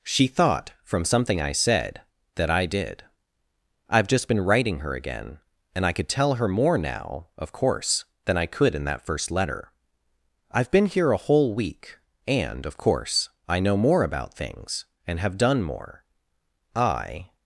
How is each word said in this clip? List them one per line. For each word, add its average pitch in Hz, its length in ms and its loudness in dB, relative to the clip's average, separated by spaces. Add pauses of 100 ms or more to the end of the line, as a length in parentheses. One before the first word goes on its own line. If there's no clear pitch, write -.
She - 240 2
thought 127 440 2 (120)
from 85 220 -2
something 117 340 0
I 73 120 -2
said 73 500 0 (340)
that 80 140 0
I 87 160 2
did. 90 380 -6 (880)
I've 110 180 4
just 127 200 2
been 110 140 2
writing 101 380 2
her 69 160 -6
again, 62 440 -10 (360)
and 92 100 0
I 87 80 2
could - 160 -4
tell 139 260 0
her 117 120 0
more 127 300 2
now, 87 500 -6 (100)
of - 140 -8
course, - 540 -2 (200)
than 92 120 0
I 85 80 0
could 127 280 2
in 71 120 -4
that 71 200 -6
first - 260 -6
letter. 87 400 -4 (800)
I've 120 200 0
been 202 160 6
here 175 240 2
a 101 120 0
whole 143 300 4
week, 101 460 -6 (280)
and, 67 380 -2
of - 120 -8
course, - 520 0 (180)
I 90 120 0
know 98 180 2
more 135 260 2
about 71 300 -4
things, - 520 -10 (200)
and 85 140 -4
have 95 180 -2
done 123 240 2
more. - 420 -8 (720)
I 80 560 -2 (140)